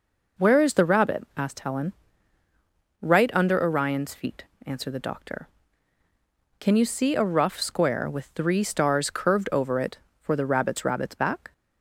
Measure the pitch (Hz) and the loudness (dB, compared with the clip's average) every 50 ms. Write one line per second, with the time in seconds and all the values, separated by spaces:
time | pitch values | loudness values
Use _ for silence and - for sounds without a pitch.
0 | _ _ _ _ _ _ _ - 185 208 247 285 302 285 - - 175 160 190 214 | _ _ _ _ _ _ _ 2 4 6 6 6 4 4 4 2 2 4 4 2
1 | 214 - - - - _ _ - 139 139 - - - 135 135 135 143 180 - _ | 2 2 -2 -6 -8 _ _ -6 -6 -6 -8 -8 -8 -6 -4 -4 -4 -6 -8 _
2 | _ _ _ _ _ _ _ _ _ _ _ _ _ _ _ _ _ _ _ _ | _ _ _ _ _ _ _ _ _ _ _ _ _ _ _ _ _ _ _ _
3 | - 160 170 185 233 247 - 185 185 185 185 - - 170 156 147 139 139 139 139 | 0 4 4 4 4 2 2 0 2 2 2 2 0 0 0 0 0 0 -2 -2
4 | 139 - - - - - - - - _ _ _ - - 135 127 - 135 131 131 | -4 -6 -8 -10 -10 -10 -10 -10 -20 _ _ _ -12 -10 -10 -8 -8 -8 -8 -6
5 | - 123 - - _ - - - - _ _ _ _ _ _ _ _ _ _ _ | -8 -8 -10 -10 _ -12 -12 -12 -12 _ _ _ _ _ _ _ _ _ _ _
6 | _ _ _ _ _ _ _ _ _ _ _ _ - 202 202 220 233 - - - | _ _ _ _ _ _ _ _ _ _ _ _ 0 2 4 4 2 0 0 -2
7 | 254 269 302 - 220 190 165 156 147 185 - - - - _ - 170 139 117 113 | -2 0 0 0 -2 2 2 2 2 0 -2 -6 -8 -6 _ 0 0 0 0 -2
8 | - 151 147 143 - _ _ - 156 170 185 196 208 - - - 151 143 143 143 | -4 -4 -6 -8 -10 _ _ -4 -2 0 0 0 -2 -2 0 2 2 2 2 2
9 | 143 - - - - 180 190 208 196 - - 139 131 131 127 127 127 - - _ | 0 -4 -8 -2 0 2 2 2 0 -2 -2 -2 0 0 -2 -2 -2 -4 -8 _
10 | _ _ _ _ _ - 156 143 139 135 135 131 131 131 123 - - 131 123 135 | _ _ _ _ _ -4 -2 -2 0 0 0 0 0 -2 -4 -2 -2 -2 -2 -2
11 | 135 - - _ 131 170 269 - _ - _ _ _ _ _ _ | -6 -8 -4 _ -2 -2 -2 -6 _ -20 _ _ _ _ _ _